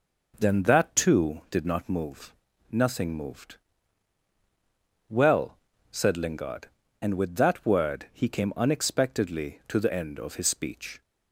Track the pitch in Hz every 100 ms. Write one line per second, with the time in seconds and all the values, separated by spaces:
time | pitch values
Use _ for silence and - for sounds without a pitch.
0 | _ _ _ - 104 98 92 147 - -
1 | - 120 78 78 _ 92 82 87 - 87
2 | 76 67 - _ _ _ _ 110 123 -
3 | 85 78 69 64 - - _ _ _ _
4 | _ _ _ _ _ _ _ _ _ _
5 | _ 110 147 107 65 _ _ _ _ -
6 | 107 85 82 76 69 57 - _ _ _
7 | 107 92 95 87 156 - 120 92 78 67
8 | - - 123 - 101 - 123 151 - -
9 | 131 - 95 80 73 - - 110 110 92
10 | 78 73 67 - 90 - 71 - - -
11 | _ _ _